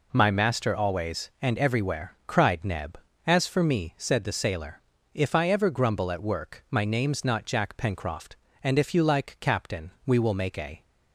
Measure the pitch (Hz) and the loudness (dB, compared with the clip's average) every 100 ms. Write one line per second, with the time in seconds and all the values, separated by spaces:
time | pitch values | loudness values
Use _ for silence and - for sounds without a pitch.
0 | _ 123 104 98 110 117 117 98 104 92 | _ 4 4 4 0 0 -2 0 0 0
1 | 82 82 - _ 135 113 139 120 95 80 | -4 -6 -12 _ -4 0 2 2 0 -4
2 | 82 _ - - 135 85 101 80 76 - | -8 _ -2 2 4 2 -2 -4 -6 -14
3 | _ _ - 175 - 190 165 120 80 _ | _ _ 2 2 2 0 2 0 -2 _
4 | - 127 98 - 113 90 76 - _ _ | -2 0 0 -2 -2 -2 -8 -14 _ _
5 | _ - 143 165 170 202 202 123 123 98 | _ -2 0 2 2 2 0 2 0 0
6 | 90 87 104 87 76 - _ 123 104 113 | -2 -4 -2 -4 -6 -16 _ -2 0 0
7 | 139 139 135 110 - 117 101 - 110 92 | 0 -2 -2 -2 -2 -4 -4 -4 -4 -2
8 | 90 78 - - _ _ 135 135 143 175 | -6 -6 -12 -20 _ _ 0 2 2 2
9 | 156 143 - - - 107 - 85 80 _ | 4 2 -2 -4 0 0 -2 -10 -10 _
10 | - 123 113 98 95 - 73 78 _ _ | 0 2 2 0 -2 -4 -10 -12 _ _
11 | _ | _